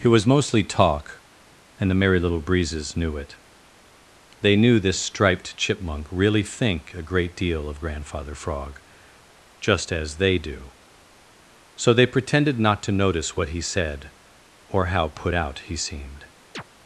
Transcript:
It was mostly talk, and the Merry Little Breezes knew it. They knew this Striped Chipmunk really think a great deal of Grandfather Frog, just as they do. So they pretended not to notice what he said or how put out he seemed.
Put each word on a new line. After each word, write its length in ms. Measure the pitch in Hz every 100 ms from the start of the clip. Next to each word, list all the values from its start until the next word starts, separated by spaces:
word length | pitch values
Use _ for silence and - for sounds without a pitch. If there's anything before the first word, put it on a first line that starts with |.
It 40 | 123
was 180 | 113
mostly 380 | 104 143 127 113
talk, 580 | 90 - 92 73 - - _ - - - _ -
and 80 | 98
the 80 |
Merry 240 | 95 98 92
Little 200 | 87 85
Breezes 580 | 78 92 80 78 73 85
knew 200 | 82 76
it. 180 | 71 - _ _ _ _ - - _ _ _ -
They 120 | 104
knew 240 | 104 117 113
this 180 | 95 90
Striped 600 | - - 101 90 - -
Chipmunk 500 | - 101 90 76 76
really 320 | 90 101 107
think 500 | 98 - 123 82 -
a 80 | 90
great 320 | 80 92 87
deal 340 | - 87 80 73
of 120 | 73
Grandfather 560 | 80 73 73 76 73 73
Frog, 440 | - 71 69 71 _ - - - _ _ _ _
just 300 | - 92 -
as 240 | 85 78
they 240 | 78 95 90
do. 320 | 76 67 67 - _ _ _ - _ _ _ _ _
So 180 | - -
they 140 | 113 123
pretended 540 | 139 - 147 147 120
not 200 | 107 101
to 80 | -
notice 420 | 98 98 82 78
what 140 | - 80
he 120 | 85
said 500 | - 101 80 71 73 - _ _ _ _ _
or 180 | 98 90
how 220 | 92 87
put 260 | - 90
out 280 | 87 76 73
he 180 | - 82
seemed. 480 | - 76 67 69 - _ _ - - _